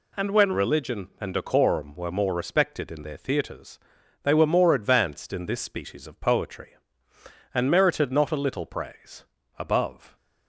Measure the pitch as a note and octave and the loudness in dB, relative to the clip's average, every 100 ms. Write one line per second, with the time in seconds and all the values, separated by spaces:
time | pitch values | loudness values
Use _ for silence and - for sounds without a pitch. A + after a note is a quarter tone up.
0 | _ - G3 G#3 G3 F#3+ G2+ D3+ C#3+ A2 | _ -6 0 2 4 2 2 0 -2 -6
1 | F2+ _ G2 F#2 - C#3 B2 E2 D2 D2+ | -8 _ -4 -4 0 2 4 2 -4 -8
2 | F2 F#2+ G2 F2 - - - - D#2 D#2+ | -4 -2 0 -2 -2 -2 -2 -4 -8 -10
3 | D2+ D2 - D3 - C2+ C2+ - _ _ | -10 -10 -4 -4 -4 -12 -18 -20 _ _
4 | _ _ - D3+ D#3 F3 F3 C3+ G#2 B2 | _ _ 0 4 4 6 4 4 4 2
5 | F2 D2 - F#2 F2+ A#2 - - D2+ - | 2 -4 -8 -6 -4 -6 -6 -10 -12 -14
6 | D2+ - - A#2 E2+ - - _ _ _ | -16 -4 0 0 -2 -10 -18 _ _ _
7 | _ _ - - _ B2+ B2+ F3 F#3+ - | _ _ -20 -20 _ -2 2 4 4 2
8 | C#3 C3 D3 C#3+ C#3 G2 E2+ F2 C#2+ - | 0 2 0 0 -2 -4 -6 -6 -8 -12
9 | - - _ _ _ - F#2 A2 F#2 - | -20 -20 _ _ _ -12 0 0 0 -8
10 | - _ _ _ | -20 _ _ _